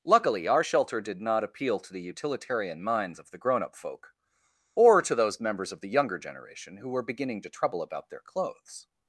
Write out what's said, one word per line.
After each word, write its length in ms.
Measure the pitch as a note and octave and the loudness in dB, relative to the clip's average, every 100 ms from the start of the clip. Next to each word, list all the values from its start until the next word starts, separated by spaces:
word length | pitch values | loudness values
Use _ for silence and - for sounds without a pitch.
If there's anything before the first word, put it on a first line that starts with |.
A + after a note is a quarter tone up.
Luckily 440 | E3 A3+ F3 G#2 E2+ | 6 4 6 0 2
our 160 | C#3 | 2
shelter 400 | D#3+ D#3+ B2+ A#2 | 4 2 2 -4
did 180 | G#2 F#2 | -6 -6
not 240 | A2 A2 | 0 0
appeal 340 | G#2 - C3+ G2+ | 0 -4 -2 -2
to 120 | - | -4
the 100 | F#2 | -10
utilitarian 800 | F2 E2+ D3+ C3 - A#2+ F#2+ D#2+ | -10 -8 -6 -6 -4 -4 -4 -6
minds 380 | G#2 A2+ F#2+ D#2+ | -2 -2 -2 -10
of 120 | D2+ | -18
the 60 | F2+ | -6
grown 240 | B2+ B2 | -2 0
up 140 | D#2 - | -2 -8
folk 380 | D#2+ C2 - _ _ _ _ _ _ | -12 -12 -18 _ _ _ _ _ _
or 280 | - A#3 G3 | 6 8 8
to 140 | - A#2 | 4 2
those 260 | A2 - | 2 2
members 320 | A2 G2 F#2 | -4 -2 -6
of 80 | F#2 | -8
the 80 | G2 | -2
younger 280 | G#2 C3+ F2+ | 0 0 -6
generation 600 | C#2 C2+ A#1+ - - F#2+ | -10 -14 -18 -18 -18 -14
who 100 | B2 | -6
were 140 | B2+ | -6
beginning 400 | A#2+ A#2+ C3 G#2+ | -4 -6 -6 -8
to 80 | F2 | -10
trouble 320 | - C#3+ F2+ | -4 -4 -2
about 280 | D2+ D2+ - | -6 -8 -10
their 120 | - | -18
clothes. 680 | - F#3 F3 - _ - - _ | -10 -6 -6 -8 _ -20 -20 _